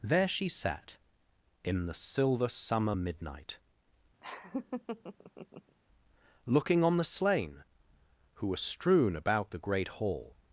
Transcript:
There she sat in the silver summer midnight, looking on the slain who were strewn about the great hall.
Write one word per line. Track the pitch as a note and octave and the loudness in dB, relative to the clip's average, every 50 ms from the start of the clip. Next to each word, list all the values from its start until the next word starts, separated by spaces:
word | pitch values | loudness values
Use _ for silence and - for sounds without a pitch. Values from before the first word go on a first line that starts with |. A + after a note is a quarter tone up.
| - | 0
There | G#2 D3 F3+ F#3+ | 2 2 2 2
she | F#3 - - G3 F3 | 0 -2 -4 -4 -2
sat | - - - F#2+ D2+ - _ - - _ _ _ _ _ _ _ _ _ _ _ _ _ - | -2 0 -2 -2 -4 -4 _ -20 -20 _ _ _ _ _ _ _ _ _ _ _ _ _ -4
in | F2+ F#2 F2+ F2 | -2 -2 -2 -2
the | F2 D#2+ | -4 -4
silver | - - - - - C3+ C3+ C3 A#2+ B2 A#2 | -6 -6 -2 0 2 2 2 2 2 0 -2
summer | - - - - A#2 A2+ G#2+ G#2 | -2 -4 -2 0 2 2 2 0
midnight, | G#2 F#2 F2+ F2+ E2 - E2 D#2 C#2 D2 - - - - _ _ _ _ _ _ _ _ _ _ _ _ - - - - - F3+ - C4 B3 _ B3+ B3 - - A3+ A3+ _ - G3+ _ - - _ - - _ - - _ _ _ _ _ _ _ _ _ _ _ _ _ - _ _ _ | 0 0 -2 -4 -6 -6 -10 -10 -10 -12 -14 -16 -18 -18 _ _ _ _ _ _ _ _ _ _ _ _ -14 -12 -12 -12 -14 -8 -8 -8 -8 _ -10 -10 -8 -10 -10 -10 _ -16 -16 _ -20 -20 _ -20 -20 _ -20 -20 _ _ _ _ _ _ _ _ _ _ _ _ _ -20 _ _ _
looking | B2 A#2+ D3 - - F3 E3+ E3 | 2 2 2 4 4 4 6 6
on | E3+ F3 | 6 4
the | E3+ E3 | 4 2
slain | - - - F#3 G3+ G3 D3 F#2 D2+ C#2 C#2+ - _ _ _ _ _ _ _ _ _ _ _ _ _ _ | 0 0 2 2 2 2 2 -2 -4 -10 -16 -20 _ _ _ _ _ _ _ _ _ _ _ _ _ _
who | - - | -6 -4
were | G2 F#2 | -2 -2
strewn | - - - - - - F3 F#3+ F3 B2+ G2+ E2+ | -2 -4 -6 -6 -2 4 4 6 6 6 4 2
about | D#2 - G2 G#2+ G#2+ G2+ - | 0 0 0 0 0 0 -4
the | - | -10
great | E2+ - G2+ G2 G2 F2+ | -8 -2 0 0 0 0
hall. | - - - A2 G2+ E2+ C2 A#1+ - - _ _ _ | -4 -6 -4 -4 -2 -2 -4 -8 -12 -18 _ _ _